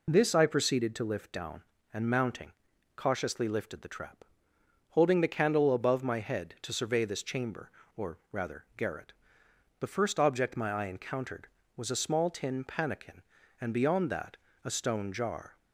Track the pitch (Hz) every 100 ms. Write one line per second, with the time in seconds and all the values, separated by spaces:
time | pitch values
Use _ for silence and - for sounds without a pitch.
0 | - 165 240 170 156 147 - 131 113 113
1 | 110 104 - 92 82 78 _ _ _ 107
2 | 117 127 127 - 78 _ _ _ _ -
3 | 139 127 127 - 113 107 - 82 - -
4 | 76 - - _ _ _ _ _ _ -
5 | 170 180 165 - 156 151 143 123 123 131
6 | 131 117 101 113 85 - - 113 110 117
7 | 110 98 - 135 120 92 - - - -
8 | 95 78 _ 104 87 71 _ - 110 78
9 | - - _ _ _ _ _ _ 127 -
10 | 202 - 147 127 127 120 110 104 98 92
11 | - 135 127 - - _ _ - 117 123
12 | - 156 170 - 139 131 131 - 156 104
13 | - - _ _ _ _ 120 113 139 185
14 | 165 82 - - _ _ 131 - 127 110
15 | 101 98 113 85 - _ _